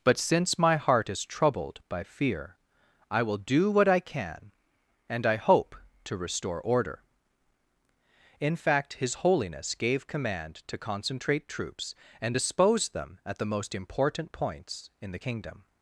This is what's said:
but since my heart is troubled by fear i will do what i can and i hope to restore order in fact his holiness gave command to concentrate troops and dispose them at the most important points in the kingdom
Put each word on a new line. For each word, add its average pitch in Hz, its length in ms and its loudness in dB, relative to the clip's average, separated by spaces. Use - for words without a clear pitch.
but - 140 6
since 175 400 2
my 165 200 4
heart 127 320 2
is 98 160 -6
troubled 107 640 -2
by 90 160 -6
fear 95 540 -6
i 113 140 0
will 104 140 0
do 143 320 2
what 202 180 6
i 185 120 6
can 104 520 -8
and 120 160 -4
i 110 100 6
hope 131 400 4
to 104 120 -6
restore 87 440 -4
order 120 420 -2
in 151 160 0
fact 147 380 0
his 127 200 -2
holiness 98 640 0
gave 127 320 -2
command 95 600 -6
to - 80 -6
concentrate 127 720 -4
troops - 460 -8
and 117 140 -2
dispose 190 580 2
them 82 360 -10
at 101 120 -6
the 110 80 -2
most 104 280 -2
important 139 580 -2
points - 580 -8
in 98 120 -8
the 87 80 -8
kingdom 101 480 -8